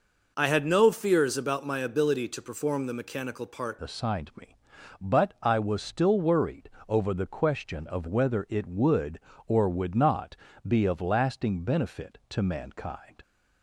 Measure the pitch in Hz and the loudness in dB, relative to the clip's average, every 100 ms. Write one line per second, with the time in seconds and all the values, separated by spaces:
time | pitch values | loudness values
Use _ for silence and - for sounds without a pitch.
0 | _ _ _ - 143 151 147 185 220 - | _ _ _ 0 2 4 4 6 6 4
1 | 202 175 135 135 131 139 143 135 127 120 | 2 4 4 0 -2 -4 -4 -4 -2 0
2 | 151 131 120 - - 117 147 143 131 120 | 2 0 -2 -8 -12 -4 -2 -2 -4 -6
3 | 117 139 127 117 117 - 120 - 120 - | -8 -8 -8 -8 -12 -6 -8 -6 -12 -6
4 | 117 98 - - - _ _ - - - | -4 -4 -6 -16 -20 _ _ -20 -20 -12
5 | 95 131 202 - 117 113 104 104 - - | 0 2 2 -2 0 0 0 -2 -6 0
6 | 180 214 160 170 90 - - - - 110 | 2 4 2 2 0 -4 -20 -20 0 0
7 | 101 92 95 - 156 139 - 80 80 90 | 2 -2 -4 0 0 0 -8 -10 -6 -6
8 | 82 104 131 113 - 104 87 92 139 127 | -2 0 0 -2 -2 -4 -4 0 2 2
9 | 76 82 - - - 113 98 90 90 98 | 0 -10 -18 -20 0 2 2 0 0 2
10 | 147 117 - - - - 98 117 98 85 | 2 2 -6 -18 -20 -12 0 2 4 0
11 | 90 107 131 - 120 92 90 160 113 - | 0 2 0 0 -2 -2 0 -2 -2 -6
12 | - - _ - 95 76 65 - 85 - | -14 -16 _ -2 0 -2 -8 -10 -10 -12
13 | - - - _ _ _ | -16 -20 -20 _ _ _